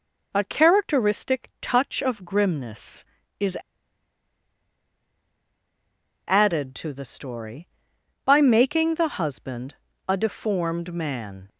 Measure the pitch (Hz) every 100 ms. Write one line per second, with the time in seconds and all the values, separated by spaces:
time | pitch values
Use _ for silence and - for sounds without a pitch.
0 | _ _ _ 196 202 - 320 392 - 285
1 | 208 208 - 262 - _ - 247 269 -
2 | 262 226 175 196 202 156 120 117 - -
3 | - _ _ _ 202 175 - _ _ _
4 | _ _ _ _ _ _ _ _ _ _
5 | _ _ _ _ _ _ _ _ _ _
6 | _ _ - 196 208 165 131 131 160 135
7 | 139 - 135 120 110 123 - _ _ _
8 | _ _ - 285 277 226 262 320 320 320
9 | 320 - 160 - - 120 131 - _ _
10 | - 190 214 - 220 190 170 170 175 170
11 | 156 127 104 95 98